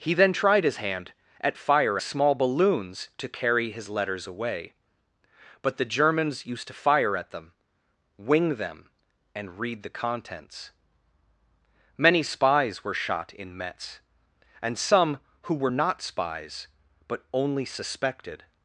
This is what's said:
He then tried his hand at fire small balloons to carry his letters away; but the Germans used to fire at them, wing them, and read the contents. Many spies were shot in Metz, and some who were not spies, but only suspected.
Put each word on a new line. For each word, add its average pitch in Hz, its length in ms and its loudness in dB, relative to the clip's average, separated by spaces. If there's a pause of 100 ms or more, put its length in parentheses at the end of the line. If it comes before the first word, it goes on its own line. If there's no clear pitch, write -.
He 165 140 0
then 185 180 6
tried 202 300 4
his 143 140 2
hand 95 340 -6 (300)
at - 160 0
fire 135 460 2
small 143 340 2
balloons 131 840 0
to 131 100 -8
carry 120 440 0
his 101 180 -12
letters 95 360 -2
away; 95 460 -6 (880)
but 135 160 0
the 131 80 -2
Germans 151 600 0
used 120 220 -8
to - 40 -16
fire 139 420 2
at 90 160 -6
them, 82 220 -12 (640)
wing 151 380 2
them, 85 340 -8 (460)
and 98 240 -10
read 113 240 -6
the 104 80 -10
contents. - 840 -8 (1300)
Many 165 240 4
spies 135 600 2
were 101 120 -6
shot - 400 -4
in 92 200 -12
Metz, - 460 -12 (600)
and 117 160 -4
some 165 400 4 (240)
who - 120 -2
were 135 160 0
not 147 360 0
spies, 80 640 -8 (400)
but - 260 -6
only 139 320 -2
suspected. - 800 -8 (200)